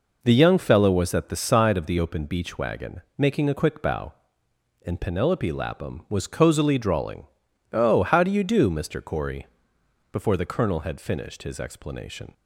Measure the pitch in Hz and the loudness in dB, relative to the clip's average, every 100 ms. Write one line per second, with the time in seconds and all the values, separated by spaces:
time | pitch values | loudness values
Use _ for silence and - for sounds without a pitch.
0 | _ _ 123 120 165 185 - 110 101 90 | _ _ 4 6 8 6 6 6 6 4
1 | 87 87 - 87 - 117 113 92 78 87 | 2 -2 -4 -8 2 4 4 0 0 -2
2 | 85 82 73 90 87 - 64 55 55 - | -2 -4 -4 -6 -6 -6 -8 -8 -12 -14
3 | _ - 143 139 143 139 156 - 78 55 | _ -2 -2 0 -2 0 -2 -2 -4 -4
4 | 50 _ _ _ _ _ _ _ - 85 | -8 _ _ _ _ _ _ _ -8 -6
5 | - 90 143 185 87 69 58 55 71 64 | -4 -2 -2 0 -4 -4 -6 -8 -12 -12
6 | - 98 - - 160 151 147 135 107 78 | -4 -4 -4 4 4 4 2 0 0 -2
7 | 53 50 - _ _ _ _ - 120 156 | -2 -10 -18 _ _ _ _ 0 2 2
8 | 90 170 180 202 190 233 110 78 73 67 | 4 2 2 0 0 2 2 0 -6 -10
9 | - 78 71 67 - _ _ _ _ _ | -6 -6 -6 -8 -14 _ _ _ _ _
10 | _ 107 - 92 87 - 110 82 73 73 | _ -6 -2 0 -2 -2 -2 -2 -6 -10
11 | - 80 - - - 65 64 - - 64 | -6 -6 -8 -12 -12 -10 -10 -10 -12 -12
12 | 50 - - _ | -12 -14 -16 _